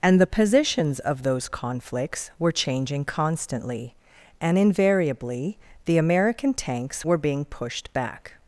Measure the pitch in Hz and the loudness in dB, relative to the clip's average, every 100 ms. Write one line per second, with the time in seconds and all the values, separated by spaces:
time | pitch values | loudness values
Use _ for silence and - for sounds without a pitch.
0 | 180 185 185 - 214 262 302 - 156 131 | 6 6 4 2 4 4 4 0 -2 -2
1 | - 135 131 131 - - 123 127 - 123 | -4 -2 -2 -2 -4 -8 -6 -6 -6 -6
2 | 143 - - - 165 160 - 131 131 143 | -6 -8 -12 -2 -2 0 -2 -2 -2 -4
3 | 143 - 156 165 - 123 123 117 120 _ | -4 -2 -2 -2 -4 -6 -6 -8 -10 _
4 | _ - - _ 165 185 208 185 196 190 | _ -20 -20 _ 0 4 4 4 4 4
5 | 160 123 123 123 156 - - - - 165 | 0 -2 -6 -6 -6 -8 -20 -10 0 2
6 | 160 180 214 233 277 262 - 123 127 - | 4 4 2 0 -2 -2 -4 -6 -6 -6
7 | 156 170 147 143 147 - 120 - - 135 | 0 0 0 -2 -6 -8 -8 -8 -6 -6
8 | 120 - - - | -6 -10 -20 -20